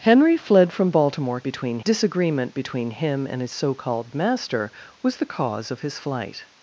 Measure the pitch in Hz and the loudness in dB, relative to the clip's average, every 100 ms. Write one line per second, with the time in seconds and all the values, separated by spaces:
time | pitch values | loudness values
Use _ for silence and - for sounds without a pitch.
0 | 226 247 311 330 - 196 180 - 185 160 | 6 6 6 2 4 6 6 2 2 4
1 | 143 147 127 123 135 - 127 117 117 220 | 2 0 -4 -2 -6 -4 -4 -2 0 0
2 | - 180 170 143 127 - 127 131 117 107 | 0 0 0 0 -2 -6 -6 -6 -6 -4
3 | 156 139 135 127 123 - 147 131 131 117 | -2 -2 -4 -6 -6 -2 -2 -2 -4 -4
4 | 117 135 202 254 - 120 104 - - _ | -6 -4 -2 -2 -2 -4 -4 -8 -20 _
5 | 254 - - - 131 107 113 123 147 - | -4 -2 -8 -4 -4 -4 -8 -8 -8 -8
6 | 147 127 101 - - _ | -6 -6 -8 -12 -20 _